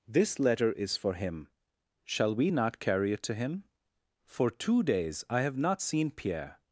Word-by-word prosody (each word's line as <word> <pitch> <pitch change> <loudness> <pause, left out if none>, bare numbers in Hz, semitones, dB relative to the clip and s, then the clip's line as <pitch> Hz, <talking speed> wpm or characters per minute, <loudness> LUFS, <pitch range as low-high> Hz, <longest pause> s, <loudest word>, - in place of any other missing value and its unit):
"This 190 - +3
letter 120 -4 +4
is 100 -2 -2
for 100 -2 -1
him. 90 -5 -7 0.5
Shall 110 0 +1
we 135 - +3
not 115 -10 0
carry 100 +2 +1
it - - -5
to 115 - -2
him? 140 - -4 0.6
For - - 0
two 235 +1 +2
days 80 - 0
I 125 +1 +2
have 140 -1 -2
not 190 +6 +1
seen 155 -4 +1
Pierre." - - -6
120 Hz, 180 wpm, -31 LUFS, 100-155 Hz, 0.6 s, letter